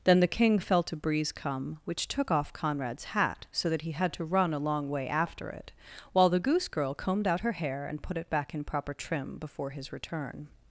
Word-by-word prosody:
Then 180 -1 +9
the 180 - +7
King 220 +4 +5
felt 180 -2 +2
a - - -3
breeze 155 0 0
come, 140 +2 -5
which 170 - -2
took 280 -7 -1
off 150 -2 +2
Conrad's 140 -7 -3
hat, - - 0
so 170 - +1
that 160 -1 -1
he 165 - -4
had 175 +2 0
to - - -5
run 180 0 +3
a 145 - -1
long 150 -1 -1
way 140 -2 -2
after 160 +3 -1
it; - - -12 0.4
while 185 -1 +8
the 180 +1 +3
Goose 340 - +2
Girl 140 -3 -1
combed 195 +6 0
out 170 0 +2
her 235 +1 +1
hair 145 -7 -3
and 150 0 -6
put 185 - -5
it 165 +1 -6
back 150 -3 -1
in 150 -2 -4
proper 145 -1 -4
trim 145 -1 -5
before 145 -2 -7
his 135 -1 -10
return. 150 -2 -7
155 Hz, 230 wpm, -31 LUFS, 145-180 Hz, 0.4 s, Then